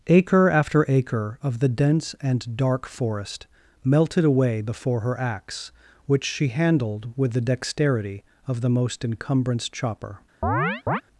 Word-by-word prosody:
Acre 185 +2 +7
after 150 -1 +4
acre 125 -4 0
of 130 -5 -3
the 140 - +3
dense 145 +5 +1
and 120 -4 -2
dark 130 -1 0
forest 105 -5 -6 0.4
melted 155 +5 +3
away 130 -6 +3
before 120 +2 -3
her 125 +2 -3
axe, 120 -6 -6 0.4
which 140 -1 +2
she 150 - 0
handled 120 -6 0
with 135 -3 0
the 125 - 0
dexterity 125 -5 -1 0.2
of 125 -3 -3
the 130 - +1
most 125 +1 0
encumbrance 125 +1 -1
chopper. 105 -4 -7
130 Hz, 135 wpm, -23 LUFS, 115-140 Hz, 0.4 s, Acre